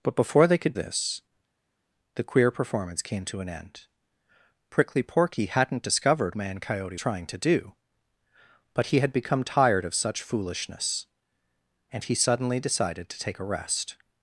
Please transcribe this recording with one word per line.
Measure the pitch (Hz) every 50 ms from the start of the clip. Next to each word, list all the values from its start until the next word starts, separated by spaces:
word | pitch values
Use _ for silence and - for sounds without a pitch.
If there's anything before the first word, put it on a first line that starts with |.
| _
But | 131 -
before | - 127 - - 143 160
they | 175 175
could | 165 - 151
this, | 127 92 - - - - - - - - _ _ _ _ _ _ _ _ _ _ _ _ _ _ _ _ _ _ _
the | - 117
queer | - - 135 120 123
performance | - - 131 - - 107 92 87 85 -
came | - - 110 98 92
to | - - 98
an | 92 90
end. | 85 78 82 87 - - - _ _ _ _ _ _ _ _ _ _ _ _ _ _ _ _ _
Prickly | - - - - - 139 120
Porky | - - 165 170 170 - - 104
hadn't | 92 - 131 131 - 135 123 -
discovered | 104 - - - 135 156 156 110 87 -
Man | 104 101 98 95 98
Coyote | - - 110 98 95 90 92
trying | 87 - 127 107 90 87
to | - -
do, | 117 - 151 175 123 - 98 - _ _ _ _ _ _ _ _ _ _ _ _ _ - _ _ _ _ _ _
but | - 120
he | - - 135
had | 135 135 -
become | 131 - - 143 135 127
tired | - - 143 135 123 104 92 92
of | 87 -
such | - - 113 110 -
foolishness, | - - - 110 95 90 90 - - - - - - - - - - _ _ _ _ _ _ _ _ _ _ _ _ _ _ _ _ _
and | - 110 -
he | - 123
suddenly | - - 131 120 123 131 123 123 127
decided | 120 123 - - 107 87 85 90 87 _
to | - -
take | - 107 92 -
a | 95
rest. | 101 98 - - - - - - - - _ _ _ _ _